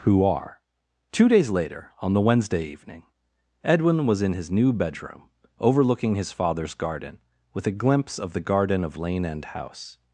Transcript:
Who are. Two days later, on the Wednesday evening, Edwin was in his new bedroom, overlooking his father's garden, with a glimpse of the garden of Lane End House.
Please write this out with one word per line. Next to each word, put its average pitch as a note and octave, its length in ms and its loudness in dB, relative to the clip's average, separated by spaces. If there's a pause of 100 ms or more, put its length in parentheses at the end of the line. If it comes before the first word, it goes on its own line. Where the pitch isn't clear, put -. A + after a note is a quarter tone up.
Who G2 200 6
are. D#2+ 380 -4 (500)
Two A#3 180 4
days F#3 220 4
later, D#2+ 480 -4
on F#2+ 140 0
the G2+ 80 4
Wednesday G#2 420 2
evening, D2+ 400 -16 (580)
Edwin D#3+ 440 2
was G#2 160 2
in F#2+ 100 0
his E2+ 180 -6
new A#2 220 2
bedroom, - 560 -6 (320)
overlooking B2 540 2
his G2 180 -4
father's E2 420 -2
garden, D2 440 -8 (340)
with F#2+ 140 -6
a A2 40 0
glimpse C3 480 0
of F#2 140 -8
the F2 80 -4
garden G2 420 0
of D2+ 140 -6
Lane F2 300 -4
End D#2 180 -8
House. - 540 -16 (160)